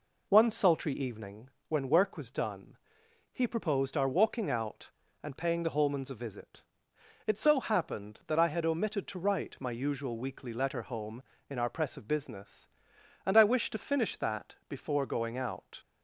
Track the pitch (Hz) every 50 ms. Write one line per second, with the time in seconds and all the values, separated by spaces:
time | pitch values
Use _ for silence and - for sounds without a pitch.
0 | _ _ _ _ _ _ 196 208 233 233 - - - 185 160 - - 151 135 -
1 | 139 127 110 107 107 101 101 107 117 131 _ _ _ _ 160 147 135 127 143 170
2 | 196 190 - - 131 - _ - 123 107 101 95 104 113 113 _ _ _ _ _
3 | _ _ _ _ _ _ _ - 254 - - 233 - 170 143 135 135 131 - 147
4 | 135 135 131 170 214 220 - 240 208 151 127 117 113 110 - _ - - _ _
5 | _ _ _ _ - 143 135 - - 170 170 170 170 160 113 147 147 143 143 139
6 | 135 - 127 104 120 110 92 101 - _ - - _ _ _ _ _ _ _ _
7 | - - - _ _ - 214 - - 302 302 269 - - 220 185 - - 123 104
8 | 101 104 107 - - - 156 151 170 160 147 170 160 165 160 165 202 214 - 208
9 | 151 - - 180 160 202 202 160 113 - - - 135 127 120 120 131 147 143 127
10 | 143 123 117 113 123 135 135 - - 123 113 117 135 135 - 127 110 - 123 110
11 | 107 107 110 123 - _ _ _ _ _ 139 123 120 120 - - 160 139 - 139
12 | 107 107 151 151 - - 113 98 101 - - - - _ _ _ _ _ _ -
13 | - - - _ _ 190 190 220 214 208 240 247 - - - 208 - - 285 285
14 | - - - - - 117 110 104 - - - _ _ _ 143 127 - - 143 147
15 | 139 113 135 120 113 113 117 127 131 110 92 - _ _ - - _ _ _ _